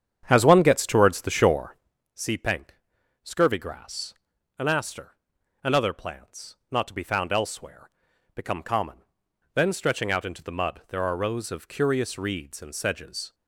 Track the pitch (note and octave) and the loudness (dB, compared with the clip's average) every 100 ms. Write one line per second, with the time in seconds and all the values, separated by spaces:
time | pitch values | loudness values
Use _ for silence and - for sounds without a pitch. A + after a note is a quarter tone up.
0 | _ _ - B2 B2 F3+ D#3+ - - A#2 | _ _ 4 6 10 8 8 4 2 6
1 | G2+ - - - G#2 D2 B1 - _ _ | 6 4 -6 4 4 4 -4 -20 _ _
2 | _ - - G#2+ A2+ E2 - _ _ _ | _ -12 -6 -4 -4 -6 -8 _ _ _
3 | _ _ - - E3 G2+ D#2 B1+ - - | _ _ -12 0 2 2 -6 -14 -14 -14
4 | - _ _ _ _ - C#3 D#3 - - | -14 _ _ _ _ -8 -4 -4 -6 -16
5 | - _ _ _ _ _ - C#3+ G#2+ - | -20 _ _ _ _ _ 0 0 0 -6
6 | F2+ C#2 _ - - - _ B2 - F#2+ | -12 -12 _ -20 -20 -20 _ -4 -4 -8
7 | F2 G2+ F2 G2+ A2 - D2 - - _ | -4 -4 0 -2 -2 -10 -18 -20 -20 _
8 | _ _ _ - - F#2 - A2+ D#2+ - | _ _ _ -14 -8 -8 -2 -2 -2 -10
9 | _ _ _ _ _ - F3 F#3 D3+ - | _ _ _ _ _ -2 0 -2 -4 -4
10 | G#2 F#2+ F#2+ E2+ - F2 F2 - _ F#2 | -2 -2 -4 -12 -10 -4 -4 -6 _ -4
11 | F2+ F2 G#2 A#2 A2 E2+ - - C#3+ C3+ | -4 -2 -4 -4 -8 -12 -12 -4 -2 0
12 | A#2+ - G2 F#2 C#2+ - D2+ - G#2 F2 | -4 -6 -6 -6 -8 -16 -14 -6 -4 -6
13 | D2+ - - _ | -10 -14 -14 _